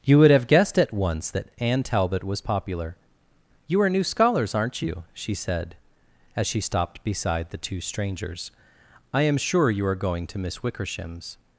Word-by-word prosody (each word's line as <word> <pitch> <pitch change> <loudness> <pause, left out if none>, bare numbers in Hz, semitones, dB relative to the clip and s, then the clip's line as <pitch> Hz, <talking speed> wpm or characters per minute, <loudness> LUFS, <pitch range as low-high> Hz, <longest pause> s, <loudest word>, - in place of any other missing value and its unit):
You 140 +1 +8
would 155 0 +10
have 135 -4 +6
guessed 180 +7 +6
at 170 - +3
once 85 -6 -2
that - - -6
Anne 120 +2 +1
Talbot 95 -6 -1
was 100 +1 -4
popular." 95 -6 -4 0.7
You 190 +5 +3
are 195 - +4
new 190 0 +2
scholars, 225 - +2
aren't 110 +4 -1
you?" 85 +1 -5
she - - -5
said, - - -5 0.6
as - - -1
she - - -1
stopped 85 - -3
beside 85 -5 -3
the - - -8
two 95 -3 -7
strangers." 90 -2 -6 0.6
I 135 +3 +3
am 150 -1 +3
sure 150 -2 +3
you 100 -1 -1
are 95 - +1
going 90 -3 -4
to 95 +5 -10
Miss 90 +4 -7
Wickersham's." 85 -7 -7
100 Hz, 180 wpm, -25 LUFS, 90-135 Hz, 0.7 s, would